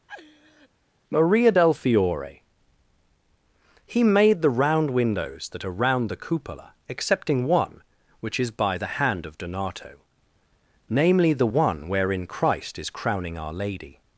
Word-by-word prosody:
Maria 215 +9 +5
del 170 -6 +5
Fiore 105 - -1 1.4
he 240 0 +1
made 210 -3 +5
the 150 -3 +4
round 145 +3 +1
windows 120 -5 -2
that - - -10
are 95 -1 -7
round 125 -1 +1
the - - -7
cupola, 165 -3 -7 0.2
excepting 135 -5 -1
one, 170 +5 0 0.4
which 110 +3 -4
is 125 -2 -1
by 100 -4 -2
the - - -5
hand 100 - 0
of 75 0 -14
Donato 95 +2 -8 0.9
namely, 165 +5 +4
the 125 -4 +1
one 80 -8 0
wherein 95 -1 -1
Christ - - -2
is - - -6
crowning 90 -4 -5
Our 80 -1 -8
Lady. 100 +1 -8
120 Hz, 130 wpm, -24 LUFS, 95-160 Hz, 1.4 s, Maria